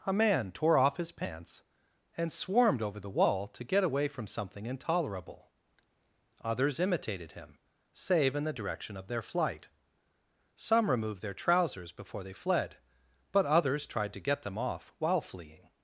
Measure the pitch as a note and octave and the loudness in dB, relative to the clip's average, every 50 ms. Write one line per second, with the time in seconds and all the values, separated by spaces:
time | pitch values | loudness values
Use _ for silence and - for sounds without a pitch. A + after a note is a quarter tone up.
0 | - G3 F#3+ G#3 A3 A3 F#3 C3+ A2 F#2+ - - D#3 D#3+ E3 C#3 B2+ C#3+ - - | -2 0 2 2 4 4 4 2 0 -2 -4 0 4 4 6 6 6 4 4 0
1 | E3+ - - - F3+ F#2 D#2+ E2 F2 - - - _ _ _ _ _ _ _ _ | -8 -8 -6 -6 -6 -6 -6 -10 -12 -16 -18 -20 _ _ _ _ _ _ _ _
2 | _ _ _ - E3+ E3 - - - - F#3+ A#3 B3 A3 D3 A2 A2 G#2 F#2+ G#2+ | _ _ _ -4 -4 -4 -2 -4 -4 2 4 4 6 4 4 2 0 -4 -4 -6
3 | F#2+ G2+ G2 C#3 F#3 E3 G#2 F#2+ G2+ - - - A#2 - F#3 G3+ G3 D#3 B2 C#3 | -8 -4 2 2 2 4 2 0 -2 -6 -8 -12 -6 0 2 2 2 2 0 0
4 | D3 C#3+ - - A2 G2+ - - G#2 F#2+ - G2+ G#2 A#2 C3 B2+ - - E3 F3+ | -2 -2 -4 -6 -8 -6 -4 -6 -6 -6 -8 -8 -6 -6 -6 -6 -2 0 0 0
5 | D#3 A#2 G2 F#2 F2 - D2 - - _ _ _ _ _ _ _ _ _ _ _ | 0 -2 -4 -6 -6 -10 -14 -16 -18 _ _ _ _ _ _ _ _ _ _ _
6 | _ _ _ _ _ _ _ _ - A2+ A#2 G#2+ C3+ D3 C3 C#3+ F3+ G3+ F#3+ - | _ _ _ _ _ _ _ _ -4 -2 0 2 0 0 0 0 0 0 0 -2
7 | - - G2+ F2 E2+ E2 - F2 D2+ D2 D2 _ _ _ _ _ _ _ _ - | -2 -6 -6 -6 -8 -10 -12 -14 -14 -14 -18 _ _ _ _ _ _ _ _ -10
8 | - - F#3 E3 C#3+ C3+ B2+ D3 D3+ D#3 C#3+ B2 G#2 F#2 E2 - - - G#2 F#2+ | 0 2 2 4 4 2 2 0 -2 -2 -4 -4 -4 -4 -4 -6 -8 -10 -10 -10
9 | F#2+ G2 A#2+ A#2+ - - - F3 D#3+ A#2+ E2 D#2 - - _ _ _ _ _ _ | -6 -4 -4 -4 -4 -4 -2 -2 -2 -2 -2 -8 -14 -20 _ _ _ _ _ _
10 | _ _ _ _ _ _ _ _ _ _ _ - - - A3+ A#3 A3 F3+ C3 A#2 | _ _ _ _ _ _ _ _ _ _ _ -12 0 2 2 4 4 4 2 2
11 | A2 A2 G#2 F#2+ - G2+ G2 - - - F3 F3+ F3+ D3+ - F#2+ F2 E2+ - - | 2 -2 -4 -4 -6 -6 -6 -2 0 2 4 4 2 0 -2 -8 -10 -12 -12 -12
12 | G#2 - - G#2 F#2 F#2+ F#2 - - F3+ F#3 D3 G2+ E2 - _ _ _ _ _ | -12 -8 -8 -8 -8 -8 -12 -6 -2 0 2 2 0 -2 -8 _ _ _ _ _
13 | _ _ _ _ _ _ - G3 F3 C#3+ D3+ E3+ D#3 C3+ C3+ D3 - - - A2+ | _ _ _ _ _ _ 2 2 4 6 4 4 4 4 0 0 -4 -4 -2 -2
14 | G#2 G2+ - G2 F2 C3+ C#3+ - - G2 F#2+ G#2 B2 B2 F2+ E2+ - - _ _ | -2 -2 -4 -4 -2 -2 -2 -2 -2 -6 -4 -2 -2 -2 -4 -6 -8 -16 _ _
15 | D#3 E3 F#3+ D#3+ - - - F2+ E2 D2+ D#2 - - _ _ _ | 0 0 2 0 0 -4 -12 -12 -12 -14 -16 -20 -20 _ _ _